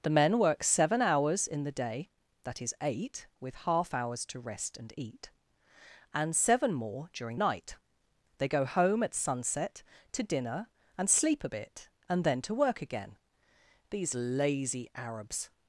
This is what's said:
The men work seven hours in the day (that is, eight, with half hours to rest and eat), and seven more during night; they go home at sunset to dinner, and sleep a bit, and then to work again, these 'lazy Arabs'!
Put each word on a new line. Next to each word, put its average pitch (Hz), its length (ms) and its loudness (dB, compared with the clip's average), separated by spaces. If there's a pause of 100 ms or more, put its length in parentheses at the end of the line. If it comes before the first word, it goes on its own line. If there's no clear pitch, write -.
The 165 60 0
men 156 300 6
work 175 240 4
seven 180 380 4
hours 160 440 2
in 147 180 -4
the 143 80 -4
day 127 380 -6 (340)
(that - 160 -8
is, 120 220 -6
eight, 151 460 -4 (120)
with 131 140 -10
half 170 400 0
hours 120 340 -4
to - 120 -10
rest - 360 -8
and 113 220 -12
eat), - 320 -10 (840)
and 156 240 -2
seven 247 380 4
more 120 400 -6
during 117 260 -8
night; 147 340 0 (640)
they 139 100 0
go 139 180 4
home 185 360 4
at - 140 -2
sunset 143 680 -2 (300)
to - 100 -4
dinner, 139 460 -2 (280)
and 190 140 0
sleep - 340 4
a 147 60 -6
bit, - 380 -10 (200)
and 180 160 0
then 131 180 4
to 208 120 -6
work 269 280 2
again, 104 340 -8 (760)
these 190 240 -4
'lazy 131 800 0
Arabs'! 113 560 -8 (180)